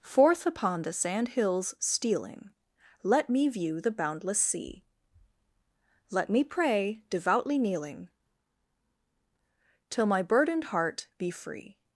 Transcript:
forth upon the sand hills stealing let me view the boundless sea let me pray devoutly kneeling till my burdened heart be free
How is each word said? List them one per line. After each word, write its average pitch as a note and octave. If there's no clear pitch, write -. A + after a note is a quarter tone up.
forth D#4+
upon F#3
the D#3+
sand G#3+
hills F#3
stealing -
let -
me C4+
view E3
the A3
boundless E3+
sea -
let F#3
me A#3+
pray A3
devoutly G3+
kneeling F3
till A3
my F#3+
burdened D4+
heart -
be F3+
free -